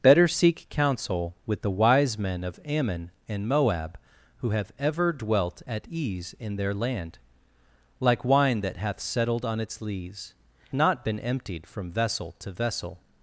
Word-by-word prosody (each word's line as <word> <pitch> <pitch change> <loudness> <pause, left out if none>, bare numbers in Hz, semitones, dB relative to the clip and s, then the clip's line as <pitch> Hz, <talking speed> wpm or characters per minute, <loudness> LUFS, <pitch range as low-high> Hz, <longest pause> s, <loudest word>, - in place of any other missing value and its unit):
Better 145 +7 +10
seek 170 0 +3
counsel 100 - 0
with 105 -2 -2
the 105 - 0
wise 115 +5 +5
men 95 -4 -3
of 90 -1 -6
Ammon 110 - -2 0.2
and 105 -1 -3
Moab, 95 - +1 0.4
who 120 - -2
have 105 -1 -1
ever 165 +4 +2
dwelt 110 - -1
at 110 -3 -5
ease 100 - -5
in 105 -3 -5
their 100 0 -1
land, 100 - -4 0.8
like 125 -1 +3
wine 135 -4 +5
that 95 -2 -4
hath 100 +1 -3
settled 120 0 0
on 110 -1 -1
its 110 -1 -5
lees, 100 -2 -7 0.4
not - - +3
been 105 -1 -1
emptied 105 -9 -4
from 90 -5 -8
vessel 115 +1 -1
to 100 - -9
vessel. 95 -4 -3
110 Hz, 160 wpm, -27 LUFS, 95-125 Hz, 0.8 s, Better